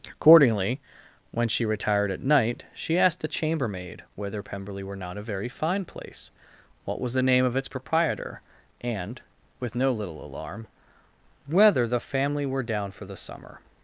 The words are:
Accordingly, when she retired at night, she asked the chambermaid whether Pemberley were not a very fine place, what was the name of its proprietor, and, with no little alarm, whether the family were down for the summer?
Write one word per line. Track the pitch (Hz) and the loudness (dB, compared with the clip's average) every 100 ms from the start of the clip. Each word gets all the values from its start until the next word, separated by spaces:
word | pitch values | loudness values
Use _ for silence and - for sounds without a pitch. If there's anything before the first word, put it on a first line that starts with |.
| - | -16
Accordingly, | - 156 165 131 107 95 131 - - - _ _ | 4 10 10 10 4 0 -4 -8 -20 -20 _ _
when | 120 117 | -2 0
she | - | 0
retired | 110 107 - 104 101 | 0 0 2 2 2
at | 87 | -2
night, | 127 147 113 123 - | 2 4 2 -4 -12
she | - - 170 | -12 -2 2
asked | 185 - | 2 0
the | 151 | -6
chambermaid | - 156 160 120 92 90 87 - | -2 -2 0 -2 -4 -8 -12 -14
whether | - 101 101 | -8 -6 -6
Pemberley | - 98 98 98 | -6 -8 -6 -6
were | 98 | -6
not | 98 90 | -6 -6
a | 95 | -6
very | 110 98 117 | -6 -4 -4
fine | - 160 196 | -4 -2 -2
place, | 185 - - - - _ - - _ _ | -4 -10 -10 -10 -12 _ -20 -20 _ _
what | - - | -6 -4
was | 123 | -2
the | 127 | 0
name | 131 127 | 4 4
of | 127 | 4
its | 123 - | 0 -4
proprietor, | 127 - 160 156 110 - - _ - _ _ | -10 -2 0 0 -2 -6 -10 _ -20 _ _
and, | 123 107 90 123 - _ _ _ | -4 -4 -4 -8 -14 _ _ _
with | 120 120 | -6 0
no | 135 | 0
little | 113 95 78 69 | 0 -4 -6 -8
alarm, | 69 78 98 113 _ _ _ _ _ _ _ 139 | -8 -8 -8 -12 _ _ _ _ _ _ _ -2
whether | 165 214 143 117 | 4 6 4 2
the | 120 | 0
family | - 135 143 147 139 | 0 -2 0 0 -2
were | 135 | -2
down | 117 107 101 | -2 -2 -4
for | - | -8
the | 98 95 | -8 -4
summer? | - - - - - _ | -4 -6 -12 -16 -20 _